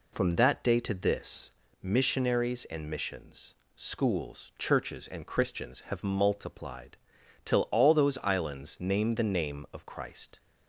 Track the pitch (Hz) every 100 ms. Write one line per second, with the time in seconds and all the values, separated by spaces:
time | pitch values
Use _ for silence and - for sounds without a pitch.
0 | _ - 92 87 131 - 123 120 - 95
1 | 92 65 - - - _ _ _ 92 110
2 | 135 135 127 120 120 123 - 80 76 76
3 | - 64 57 - - _ _ - - -
4 | 131 92 60 58 - - - 135 - 65
5 | - 85 - - 127 - - 82 - 95
6 | 101 98 101 98 80 - 71 64 64 -
7 | _ _ - - - 107 - 107 139 156
8 | 143 - 98 95 78 69 69 - 90 101
9 | 110 117 110 92 76 71 69 87 - -
10 | 62 - - - _ _